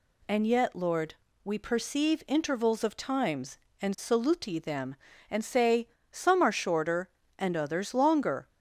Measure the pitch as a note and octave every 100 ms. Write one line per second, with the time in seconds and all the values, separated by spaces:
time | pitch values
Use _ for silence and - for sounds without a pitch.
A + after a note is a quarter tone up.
0 | _ _ - G#3 A3 A#3+ B3 F3+ F3 E3
1 | D#3 - _ _ G3 G#3 - A#3 - C#4+
2 | D4+ D#4 - D4 D#4+ B3 A3+ A3 A3 -
3 | - C4+ G#3+ C#3+ C3 - _ _ G3 G3
4 | - A#3 A#3+ E4+ A3+ D#3+ D#3+ C#3+ E3 -
5 | - - _ G#3+ G#3+ B3+ A#3 A#3 A#3 _
6 | _ - F4 F#4 C#4 - - E3 D#3 E3+
7 | F#3 _ _ - F#3+ E3+ C#3+ E3 G3+ B3
8 | D4 D#4 F#3+ C3+ - _